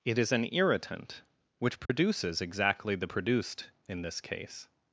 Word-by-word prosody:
It 120 -1 0
is 120 -1 +4
an 120 -2 +3
irritant, 185 +1 +1 0.4
which 125 +1 0
produces 130 - +1
exactly 100 +3 +1
the 95 -1 -4
produced 115 +4 -1 0.2
in 90 - -6
this 85 -1 -5
case. - - -9
115 Hz, 145 wpm, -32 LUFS, 95-125 Hz, 0.4 s, is